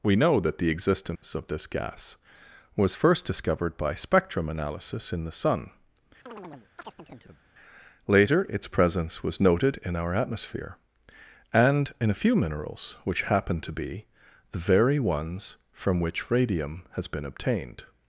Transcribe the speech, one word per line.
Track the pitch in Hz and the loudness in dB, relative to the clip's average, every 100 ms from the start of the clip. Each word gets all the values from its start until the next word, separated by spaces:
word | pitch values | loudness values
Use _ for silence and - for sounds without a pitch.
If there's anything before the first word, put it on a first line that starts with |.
We | 107 | 4
know | 101 160 131 | 4 4 4
that | 82 - | 2 0
the | 85 | 0
existence | 80 - 92 - 82 - | 0 0 0 -2 -8 -8
of | 80 - | -10 -6
this | 80 - | -8 -6
gas | - - - - - _ - - - _ | -6 -6 -8 -10 -10 _ -20 -20 -20 _
was | - 98 | 0 0
first | - 160 175 | 4 2 2
discovered | - 95 - 80 85 - | -2 -4 -2 -2 -4 -2
by | 71 | -6
spectrum | - - 190 - - 78 | -6 0 0 2 -4 -4
analysis | 80 73 78 - 110 - | -4 -6 -6 -8 -8 -6
in | 87 | -6
the | 80 | -6
sun. | - 156 110 - _ _ _ _ - 247 214 180 143 104 - - - 160 123 - - _ - - - - _ - | -2 -2 -2 -6 _ _ _ _ -20 -20 -16 -16 -16 _ -18 -18 -18 -20 -20 -20 -20 _ -20 -20 -20 -20 _ 4
Later | 101 101 95 | 6 8 4
its | - 104 - | 2 -6 -4
presence | - 87 87 82 - | 4 4 4 -4 -4
was | 82 - | -6 4
noted | 95 87 135 143 | 4 6 2 0
in | 98 | -6
our | 87 85 | -4 -2
atmosphere, | 92 131 110 - - 76 - _ _ _ - - - _ | -2 -2 -2 -2 -4 -10 -16 _ _ _ -20 -20 -20 _
and | 110 127 143 139 - | 4 6 4 0 0
in | 110 | 0
a | 98 | 2
few | 220 | 4
minerals | 233 85 76 76 - - - | 4 2 -2 -8 -10 -12 -6
which | - 90 | -4 -4
happen | - 101 - 85 | 0 0 2 -4
to | - | -4
be | 80 69 90 - _ - _ _ | -6 -6 -8 -14 _ -20 _ _
the | 92 | -6
very | 85 95 123 147 | 4 4 4 2
ones | 113 76 80 92 - - _ | 0 -2 -4 -6 -8 -12 _
from | - - 90 | -4 0 2
which | 82 - - | 0 -4 -2
radium | 120 123 87 71 82 - | 0 2 0 -2 -8 -8
has | - - | -8 -6
been | 80 | -6
obtained. | 71 - - 110 65 - - _ | -8 -4 -2 -2 -6 -14 -20 _